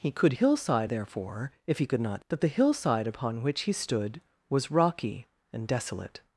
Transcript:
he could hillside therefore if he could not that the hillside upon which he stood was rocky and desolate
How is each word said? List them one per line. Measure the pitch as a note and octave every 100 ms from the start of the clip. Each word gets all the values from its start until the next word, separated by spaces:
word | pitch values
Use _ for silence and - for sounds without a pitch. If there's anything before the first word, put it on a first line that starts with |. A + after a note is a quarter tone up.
he | D3+
could | - E3
hillside | B2+ C4+ D4 - A#2+
therefore | A2 A#2 G#2 G#2+ G2 G#2 C3+ _ -
if | D3+
he | B2+
could | A#2+
not | A2+ G2+ _
that | E3
the | D#3+
hillside | F3 C#4 D4 D3 A2 A2
upon | - A#2+ A#2
which | C3 C#3+
he | -
stood | G3 - A#2 G#2 C3+ _ _ _
was | C#3 C3
rocky | D#3 E3+ - A2+ G#2 - _ _
and | A#2
desolate | A2 B2 - F#2 F#2+ - _